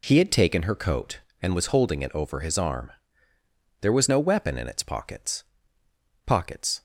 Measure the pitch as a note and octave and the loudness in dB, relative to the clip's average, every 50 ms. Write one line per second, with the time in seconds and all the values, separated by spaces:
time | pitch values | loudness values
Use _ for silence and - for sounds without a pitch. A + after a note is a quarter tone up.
0 | - - C3+ D#3 F#3 G3+ - - F#2 E2 - F2 D#2+ G2 G#2 - - F#2+ D2 B1 | 4 6 6 6 6 4 4 4 4 4 4 0 0 -2 -4 -2 -2 -2 -2 -2
1 | - - - - _ _ _ _ - F#2 F2+ F2 - - - C3+ B2+ - D#2 C#2+ | -4 -8 -14 -16 _ _ _ _ -4 -2 -2 -2 0 2 2 2 2 2 0 -4
2 | C2+ C2 - D2+ D2+ - - C#2 D2+ D#2+ - G2 F2+ D#2 C2 B1 A#1+ - - _ | -4 -4 -4 -4 -4 -4 -6 -6 -6 -4 -2 -2 -2 -2 -2 -6 -8 -12 -18 _
3 | _ _ _ _ _ _ _ _ _ _ _ _ _ _ _ _ - G2+ A2+ C3+ | _ _ _ _ _ _ _ _ _ _ _ _ _ _ _ _ 0 2 2 2
4 | C3 - C3+ C#3 D3+ F3+ G3+ G#3 - - C2+ B1 A#1 B1 - - - - - A1 | 2 4 2 2 4 2 0 0 0 -4 -6 -4 -8 -6 -8 -8 -8 -6 -8 -8
5 | - - - - _ - - - _ _ _ _ _ _ _ _ _ _ _ _ | -8 -10 -16 -10 _ -8 -8 -8 _ _ _ _ _ _ _ _ _ _ _ _
6 | _ _ _ _ _ - B2+ G2+ E2+ - - - - - - - | _ _ _ _ _ 0 0 0 0 -6 -14 -8 -6 -6 -6 -4